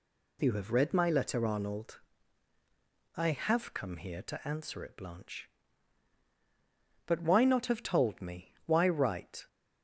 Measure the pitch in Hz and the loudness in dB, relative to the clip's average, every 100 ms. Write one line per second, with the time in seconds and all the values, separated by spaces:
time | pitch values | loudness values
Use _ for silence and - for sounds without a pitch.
0 | _ _ _ _ 139 101 101 120 143 180 | _ _ _ _ 0 0 0 2 4 2
1 | 175 147 - 123 113 107 101 104 110 - | 2 2 0 0 0 0 -2 -6 -10 -20
2 | _ _ _ _ _ _ _ _ _ _ | _ _ _ _ _ _ _ _ _ _
3 | _ - 165 147 - 233 - - 92 82 | _ -4 -2 -2 0 -2 -2 -8 -6 -6
4 | 98 87 - - 143 156 151 - 78 - | -6 -8 -8 -8 -6 -6 -6 -10 -10 -10
5 | 90 87 - - - _ _ _ _ _ | -12 -12 -14 -16 -16 _ _ _ _ _
6 | _ _ _ _ _ _ _ _ _ _ | _ _ _ _ _ _ _ _ _ _
7 | - 170 160 196 262 254 - 240 - 165 | -4 0 4 6 6 2 0 -4 2 2
8 | 117 - 90 90 - _ - 160 180 156 | 2 0 -8 -8 -12 _ 0 2 4 4
9 | 123 92 - - - _ _ _ | 2 0 -8 -16 -16 _ _ _